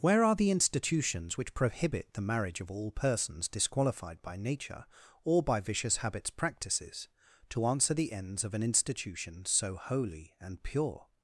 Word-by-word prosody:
Where 205 +8 +7
are 220 -1 +6
the 205 -1 +4
institutions 145 - +2
which 130 - -6
prohibit 135 +6 -1
the 105 - -5
marriage 100 -4 -2
of 95 0 -11
all 105 +2 -6
persons 105 - 0
disqualified 110 -7 0
by 90 +1 -11
nature, 135 +7 -6 0.4
or 170 +2 +5
by 110 - +2
vicious 105 +1 +1
habits - - -4
practices, - - -3 0.4
to 115 0 -1
answer 135 +5 +4
the 155 -7 -1
ends 95 +1 -4
of 110 - -8
an 110 +1 -2
institution 100 - 0
so 95 0 +3
holy 95 -8 -5
and 90 -1 -13
pure? 145 -1 -3
110 Hz, 160 wpm, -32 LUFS, 95-135 Hz, 0.4 s, Where